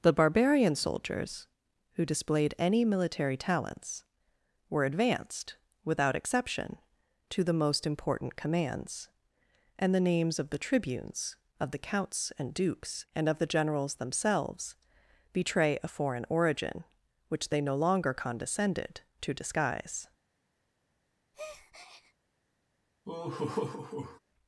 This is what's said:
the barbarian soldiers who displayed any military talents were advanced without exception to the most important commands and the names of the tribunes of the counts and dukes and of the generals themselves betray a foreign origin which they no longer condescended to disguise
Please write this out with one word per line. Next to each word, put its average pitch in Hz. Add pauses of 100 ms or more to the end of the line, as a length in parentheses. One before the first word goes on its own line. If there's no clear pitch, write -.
the 170
barbarian 202
soldiers - (480)
who 170
displayed 151
any 208
military 175
talents - (640)
were 147
advanced 165 (280)
without 143
exception - (500)
to -
the 170
most 151
important 147
commands - (680)
and 185
the 190
names 170
of 151
the 147
tribunes - (240)
of 151
the 135
counts -
and 139
dukes -
and 156
of 151
the 165
generals 151
themselves - (580)
betray 160
a -
foreign 131
origin 165 (460)
which -
they 147
no 139
longer 160
condescended - (200)
to 143
disguise - (4000)